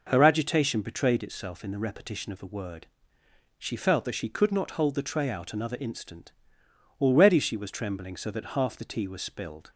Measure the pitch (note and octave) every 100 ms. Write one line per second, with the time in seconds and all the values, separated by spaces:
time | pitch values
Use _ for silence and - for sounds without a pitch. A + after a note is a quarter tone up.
0 | - C3 D3+ D#3 C#3+ D#3+ C#3+ A2 G2+ -
1 | C3 A#2+ G2+ - F#2+ F2 G2+ G2+ G#2+ -
2 | - G#2 - F#2+ F#2 G2+ F#2 E2 - _
3 | _ _ _ _ _ _ - A#2+ - C#3+
4 | - - A2 - G#3 G3 E3 - D3+ C#3
5 | C#3 D#3 C#3+ F#2+ E2+ G#2 A#2 A#2+ E3+ -
6 | - E2+ - _ _ _ _ _ _ _
7 | C3+ C3 G3+ F3 - G#2+ G2+ - G#2+ G2
8 | F#2 F2+ A2 G#2 - C#3+ B2+ - - A2+
9 | F#2+ F#2 - - F2 D#2 -